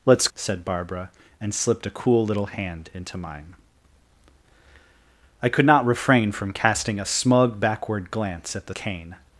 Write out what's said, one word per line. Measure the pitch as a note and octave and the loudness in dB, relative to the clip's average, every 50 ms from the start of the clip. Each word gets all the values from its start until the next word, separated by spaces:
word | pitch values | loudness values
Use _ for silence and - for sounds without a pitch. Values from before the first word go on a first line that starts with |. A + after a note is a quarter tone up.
| _ | _
"Let's," | C3+ B2+ A#2 - - _ | 6 6 6 4 -4 _
said | - - - G2 F2 E2+ | -6 -6 -6 -6 -4 -4
Barbara, | G2 F#2 F2 F2 E2+ F#2 F2+ F#2 F2+ _ _ _ _ _ _ | -4 -4 -4 -4 -6 -8 -10 -10 -12 _ _ _ _ _ _
and | A2 G#2 G2+ | -6 -6 -4
slipped | - - A#2+ A2+ - - | -2 0 0 0 0 -2
a | G#2+ | -10
cool | - - - C3 A#2+ A#2 A2+ | -10 -2 2 4 4 4 4
little | G#2+ G#2+ G2+ G2+ | 0 -2 -2 -4
hand | F#2+ - - G2 F#2 E2+ E2 D#2+ - - | -6 -6 -8 -8 -8 -8 -12 -14 -14 -14
into | F#2 F2+ - - | -12 -12 -10 -10
mine. | F#2 F2 E2 D2+ D2 D2+ E2+ F#2 _ _ _ _ _ _ _ _ _ _ _ _ _ _ - _ _ _ _ _ _ _ _ _ - _ _ _ _ _ _ _ _ _ _ _ _ | -10 -10 -10 -12 -14 -16 -18 -20 _ _ _ _ _ _ _ _ _ _ _ _ _ _ -20 _ _ _ _ _ _ _ _ _ -20 _ _ _ _ _ _ _ _ _ _ _ _
I | - B2 | -2 0
could | - - C#3+ | 2 4 6
not | D3 D3+ C#3 A#2+ | 6 6 6 6
refrain | A#2+ A#2+ - - - C3+ A#2+ G#2+ G#2 G2 | 2 0 0 4 4 4 6 4 2 -2
from | - G#2 G2 | -2 -6 -6
casting | F#2+ - - A2+ G#2 - - - G#2 G2+ | -4 0 2 2 2 2 -2 -2 -4 -4
a | G2 | -4
smug | - - - - B2+ B2+ B2 B2+ A#2+ G#2+ G2+ | -4 -4 0 2 4 6 6 6 4 2 0
backward | G#2+ A2 G#2+ - - - A2 G#2 F#2 - | -2 -2 -2 -2 -4 -4 -4 -4 -4 -6
glance | - A2 G#2+ G2 F2 E2+ - - - | -6 -4 -4 -4 -6 -8 -10 -10 -10
at | G2+ - | -10 -10
the | - F#2+ | -10 -12
Kane. | - - A2 F#2+ E2+ E2 E2+ F#2 - _ _ _ | -8 -8 -8 -8 -8 -12 -16 -18 -20 _ _ _